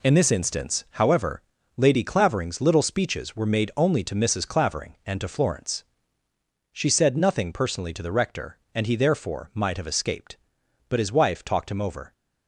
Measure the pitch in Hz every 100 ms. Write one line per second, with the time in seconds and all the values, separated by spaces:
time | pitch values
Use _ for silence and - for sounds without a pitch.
0 | 135 156 151 101 85 76 - - - -
1 | 110 165 87 - _ _ _ - 135 135
2 | - 185 202 107 85 - 143 160 - -
3 | 185 - - - 107 107 107 - 180 147
4 | 90 101 113 92 - 160 131 76 69 -
5 | - 95 87 - 127 69 - - _ _
6 | _ _ _ _ _ _ _ - 147 -
7 | 151 131 190 - 87 - 127 - 87 82
8 | 85 107 117 - - - _ 113 110 113
9 | 139 143 98 71 67 104 98 87 78 -
10 | - - _ - _ _ _ _ _ 123
11 | 101 131 131 85 - 92 - 101 101 73
12 | 67 _ _ _